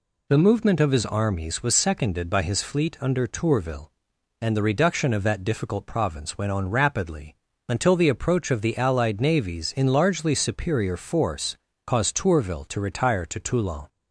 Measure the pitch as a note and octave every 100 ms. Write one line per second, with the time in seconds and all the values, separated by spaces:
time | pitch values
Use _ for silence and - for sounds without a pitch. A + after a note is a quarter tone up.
0 | _ _ _ C#3+ F#3+ A#3 G#3+ E3 D3+ C3
1 | G2+ G#2+ A2 F2+ D#2+ - A#2+ - F#3+ F#3+
2 | A#2 F2 E2+ G2 E2+ G2+ - C#3+ D#3+ -
3 | B2+ B2+ B2 - E3+ B2+ E2 D2 D#2 _
4 | _ _ _ _ A2+ G#2+ G#2+ G#2 E3 -
5 | C#3+ G#2+ G2+ G2 F#2+ A2 - G2+ - A2+
6 | G#2 D2+ D2+ - G2+ G2 F#2 A#2 C#3+ B2
7 | E2 D2+ D2+ _ _ _ - A#2+ F3+ F3+
8 | E3 A#2+ - F3 - A#2+ A2+ A2+ B2+ C3
9 | A#2 G2+ C#3 D#3+ F#2+ E2+ D#2 - C3+ C3+
10 | F#3 E3+ D#3 C3+ - - E3+ C#3 F#2+ F2
11 | - E3+ G#2 D2+ - - _ _ - B2
12 | G2 - F#3+ E3 G2 D#2+ D2+ G#2+ G2+ -
13 | B2+ G2+ E2+ G#2+ - B2 G2 D2+ C#2+ _
14 | _